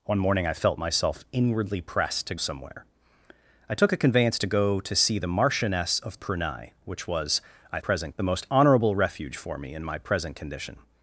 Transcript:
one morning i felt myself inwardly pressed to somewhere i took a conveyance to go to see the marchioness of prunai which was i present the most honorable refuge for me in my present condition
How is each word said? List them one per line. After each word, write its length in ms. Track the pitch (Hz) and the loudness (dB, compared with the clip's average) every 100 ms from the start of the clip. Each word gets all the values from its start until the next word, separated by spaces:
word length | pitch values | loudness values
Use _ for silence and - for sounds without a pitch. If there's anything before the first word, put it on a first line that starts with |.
one 120 | - 104 | 0 2
morning 300 | 95 98 85 | 4 2 0
i 60 | |
felt 260 | 78 101 78 | 2 0 0
myself 440 | 82 - 80 76 - | -2 0 0 -4 -6
inwardly 480 | 127 123 113 104 98 | 0 0 0 -2 -4
pressed 460 | - 101 78 - - | -2 -2 -2 -4 -6
to 80 | 85 | -6
somewhere 480 | - 69 69 - - _ _ _ _ - _ _ - | -6 -8 -12 -16 -20 _ _ _ _ -20 _ _ -8
i 60 | |
took 160 | 113 202 | 2 2
a 60 | 180 | 4
conveyance 420 | 143 120 117 - | 4 6 4 2
to 80 | 95 | 0
go 320 | 104 101 98 | 2 2 0
to 160 | - | 0
see 240 | 98 - 104 | 0 0 0
the 80 | 87 | 0
marchioness 720 | 90 135 - 110 92 87 - | 2 2 2 0 0 -2 -4
of 200 | 110 - | -6 -10
prunai 500 | - 90 80 60 58 _ | -6 -4 -4 -6 -14 _
which 200 | - 92 | -12 -10
was 360 | - 85 76 - - - _ | -4 -4 -2 -4 -6 -20 _
i 100 | 82 | -8
present 360 | - 92 82 - | -2 -2 -2 -2
the 80 | |
most 240 | 95 92 - | -2 -2 2
honorable 460 | 135 143 127 110 98 | 6 8 6 4 2
refuge 420 | 92 - 71 - | 0 0 -10 -10
for 220 | 87 71 | -8 -8
me 160 | 67 78 | -8 -8
in 80 | |
my 160 | 80 76 | -8 -8
present 360 | - 98 80 71 | -2 -2 -2 -8
condition 420 | 73 69 - - _ _ | -10 -10 -12 -14 _ _